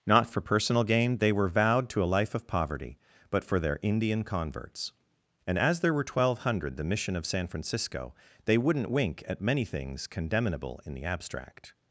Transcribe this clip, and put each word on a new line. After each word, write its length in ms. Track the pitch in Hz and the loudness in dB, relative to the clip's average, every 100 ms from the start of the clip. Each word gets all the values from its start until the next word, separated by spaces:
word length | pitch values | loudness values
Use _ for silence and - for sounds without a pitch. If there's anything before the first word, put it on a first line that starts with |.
Not 240 | - 110 117 | 6 6 6
for 120 | - | -4
personal 420 | - 107 - 120 | 0 0 4 2
gain 340 | 107 113 120 123 | 4 2 2 4
they 140 | 107 | 2
were 180 | 104 98 | 4 2
vowed 400 | 98 110 120 127 | 4 4 4 2
to 140 | 107 | 0
a 20 | |
life 280 | 90 95 110 | 2 2 2
of 140 | 117 - | -4 -2
poverty; 500 | 90 78 71 62 - _ _ _ | -2 0 -4 -8 -14 _ _ _
but 140 | 98 | -2
for 160 | - 92 | 2 0
their 200 | 78 73 | 2 0
Indian 420 | 104 107 110 107 | 0 0 0 0
converts; 680 | 104 92 78 - - - - _ _ _ _ _ | -2 -2 -4 -6 -12 -12 -12 _ _ _ _ _
and 120 | - 92 | -2 2
as 220 | 127 170 | 2 2
there 140 | 170 | 0
were 100 | 147 | 0
twelve 360 | 135 - 127 120 | -2 0 0 0
hundred 360 | 127 107 73 65 | -2 -2 -4 -4
the 80 | |
Mission 320 | 76 104 - 90 | -4 -2 -2 -4
of 100 | 80 | -2
San 200 | 95 87 | -4 -4
Francisco, 680 | 80 - - - 67 62 - - _ | -6 -6 -6 -6 -8 -10 -14 -20 _
they 140 | - 113 | 2 4
wouldn't 320 | 135 151 107 | 4 0 0
wink 360 | 135 107 - - | 0 0 -4 -8
at 140 | 92 | -4
many 240 | 104 143 | 0 0
things 440 | 104 76 67 67 - | -2 -4 -6 -8 -8
condemnable 720 | - 82 107 117 76 67 62 | -6 -2 0 0 -2 -6 -10
in 80 | 78 | -10
the 120 | 67 | -8
abstract. 680 | 78 87 - 65 62 - - _ _ | -6 -6 -8 -12 -12 -20 -20 _ _